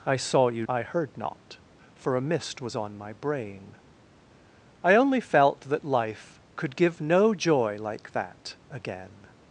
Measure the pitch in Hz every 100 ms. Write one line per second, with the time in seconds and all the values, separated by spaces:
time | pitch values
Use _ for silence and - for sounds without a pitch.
0 | - 135 - 147 123 117 113 123 113 175
1 | 143 - - - _ - _ _ - -
2 | 151 127 135 165 - - 123 120 104 104
3 | 104 107 143 147 104 98 101 - _ -
4 | _ _ _ - _ _ _ _ 175 208
5 | 277 262 - 151 139 - 131 147 156 131
6 | 113 107 - - _ - 151 - 175 170
7 | 151 180 220 190 170 147 110 104 107 110
8 | - 123 92 - - - _ 135 120 92
9 | 95 98 - _ _